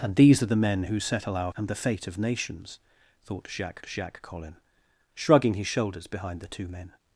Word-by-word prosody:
"And 95 - -4
these 140 -2 +10
are 120 - 0
the 115 - +1
men 100 -4 +1
who 105 +3 -3
settle 100 -2 -3
our 90 0 -4
and 105 -2 -6
the 105 - -3
fate 105 -4 -3
of 95 - -10
nations," 115 +3 -5 0.4
thought - - -10
Jacques - - -8
Jacques - - -9
Collin, 80 -2 -13 0.6
shrugging 140 - +5
his 100 0 -6
shoulders 95 -8 -3
behind 95 -5 -9
the - - -13
two 95 -3 -10
men. 90 0 -14
100 Hz, 200 wpm, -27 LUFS, 90-115 Hz, 0.6 s, these